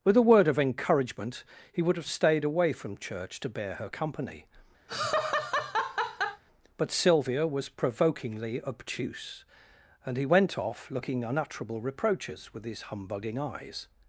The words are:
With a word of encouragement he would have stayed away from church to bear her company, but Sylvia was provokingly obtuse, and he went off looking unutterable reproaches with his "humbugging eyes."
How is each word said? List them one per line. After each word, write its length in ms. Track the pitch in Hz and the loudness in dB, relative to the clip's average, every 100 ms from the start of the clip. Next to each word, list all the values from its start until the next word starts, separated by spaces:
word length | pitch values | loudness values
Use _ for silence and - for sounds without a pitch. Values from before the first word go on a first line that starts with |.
With 140 | 190 214 | 8 8
a 100 | 226 | 10
word 200 | 220 156 | 8 8
of 100 | 139 | 4
encouragement 840 | 139 120 - 151 127 - 107 - - - - | 2 0 2 2 2 -4 -8 -8 -16 -20 -8
he 120 | - | -2
would 120 | 165 | 0
have 120 | 175 - | 0 -4
stayed 360 | - 160 156 | 2 4 4
away 300 | 147 160 175 | 2 2 2
from 240 | 135 110 98 | 0 -6 -8
church 420 | - 92 92 - | -8 -8 -8 -6
to 80 | 135 | -6
bear 260 | 110 101 | -4 -6
her 160 | 87 104 | -6 -8
company, 600 | - 156 - 123 78 - - - _ - - 622 622 622 - - 571 605 440 - - 453 - 415 415 _ _ _ - | -4 -4 -4 -8 -10 -18 -20 -20 _ -12 -4 0 0 0 -4 -2 -4 -2 -2 -2 -4 -4 -2 -6 -6 _ _ _ -4
but 120 | 156 | -2
Sylvia 560 | - 185 160 131 131 160 | 2 4 4 2 -2 0
was 240 | 139 131 | -2 -6
provokingly 920 | - 135 113 165 160 120 107 113 127 | -2 -2 4 2 2 -6 -6 -6 -6
obtuse, 840 | - 117 - - 110 - - - - - - - _ _ | -6 -10 -10 -6 -6 -6 -14 -16 -20 -20 -20 -20 _ _
and 140 | - 127 | -6 -4
he 80 | 135 | 4
went 320 | 180 190 - | 6 6 0
off 320 | 98 - - | -4 -6 -8
looking 340 | 131 135 127 | -6 -2 -4
unutterable 560 | 113 143 143 - 110 113 | -2 -2 -4 -8 -8 -6
reproaches 760 | 123 131 220 185 - - - 113 | -6 -2 -2 -2 -4 -12 -12 -12
with 100 | 113 | -10
his 200 | 104 - | -10 -10
"humbugging 480 | 107 95 101 110 120 | -10 -6 -6 -4 -4
eyes." 500 | 143 - 69 - - _ | -6 -6 -12 -12 -14 _